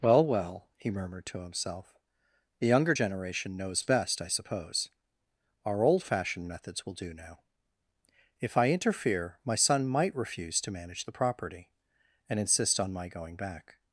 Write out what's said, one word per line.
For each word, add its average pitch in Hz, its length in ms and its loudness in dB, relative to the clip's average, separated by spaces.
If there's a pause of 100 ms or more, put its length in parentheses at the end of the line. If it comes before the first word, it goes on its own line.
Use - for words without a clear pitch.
'Well, 127 240 8
well,' 92 520 -2
he - 120 -4
murmured 92 380 -6
to - 140 -8
himself, 90 540 -8 (640)
'the 117 80 4
younger 143 280 6
generation 95 640 -2
knows 92 260 -4
best, 120 380 2
I 87 80 -8
suppose. - 600 -6 (760)
Our 104 180 0
old 170 220 6
fashioned 90 420 -2
methods 87 400 -10
will 95 80 -8
do 87 180 -8
now. 82 280 -16 (960)
If - 180 -2
I 123 140 6
interfere, 113 760 0
my 113 120 0
son 135 300 4
might 143 280 0
refuse 90 460 -4
to 110 100 -8
manage 90 340 -10
the - 80 -10
property, 92 600 -4 (560)
and 107 100 0
insist 104 400 2
on 95 140 -2
my 90 160 -6
going 85 260 -10
back. 90 440 -10 (140)